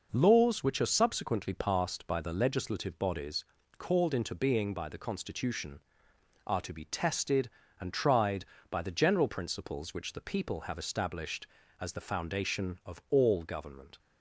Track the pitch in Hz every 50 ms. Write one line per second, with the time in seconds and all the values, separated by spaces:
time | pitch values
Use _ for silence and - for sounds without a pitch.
0 | _ _ - 117 151 196 226 233 233 240 220 - - 135 - - 123 - - -
1 | 220 240 - - - - 120 104 - - 92 - - 104 95 92 90 90 - -
2 | - - 85 82 76 85 82 92 117 131 131 135 - - 110 92 - 98 82 _
3 | 98 92 85 80 71 73 76 - - _ _ _ _ _ _ _ - - 180 180
4 | 175 160 143 120 107 - - 85 131 135 127 110 104 101 98 87 80 76 - -
5 | - 120 101 - - - 90 - - 123 113 - - 73 71 73 _ _ _ _
6 | _ _ _ _ _ _ _ _ _ - 104 90 - - 78 80 76 _ - -
7 | - 165 - - - - 139 135 127 120 _ - _ _ _ _ 90 90 - -
8 | - 147 131 120 107 101 101 95 - - - - _ _ - 87 85 95 87 -
9 | 151 175 208 185 147 117 - - 87 82 - - - - 78 71 76 - - 85
10 | - - - - _ - - 196 180 - 98 80 - - 85 78 - - - 113
11 | 98 85 87 82 80 - - - - _ _ - _ _ _ _ 92 90 - 101
12 | - - 101 90 85 82 90 98 98 - - - 98 92 90 - _ - 85 -
13 | _ _ 143 139 127 117 104 85 82 - 85 78 73 76 69 67 67 69 - -
14 | _ _ _ _